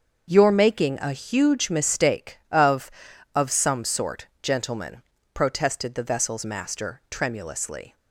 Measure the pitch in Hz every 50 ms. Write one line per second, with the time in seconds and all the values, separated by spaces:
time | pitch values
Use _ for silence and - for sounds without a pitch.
0 | _ _ _ _ _ - 170 196 202 208 202 202 208 220 220 - 170 139 135 -
1 | - 143 139 - - - - 262 285 294 294 247 - - 175 156 147 - - -
2 | 165 147 110 - _ - - _ _ _ - 160 147 139 139 135 - - - -
3 | - - - - - _ _ 147 143 131 - - - 151 135 123 113 - - -
4 | 110 80 - - - _ _ _ - 139 135 127 - - 120 110 87 69 - 117
5 | _ _ _ _ _ _ _ - 147 135 - - 160 139 - _ - 123 120 -
6 | 120 - 120 117 - - 113 110 - 107 107 98 92 - - - 107 95 - _
7 | _ _ - - 147 127 117 107 90 80 71 - - - 76 62 50 - _ _
8 | _ _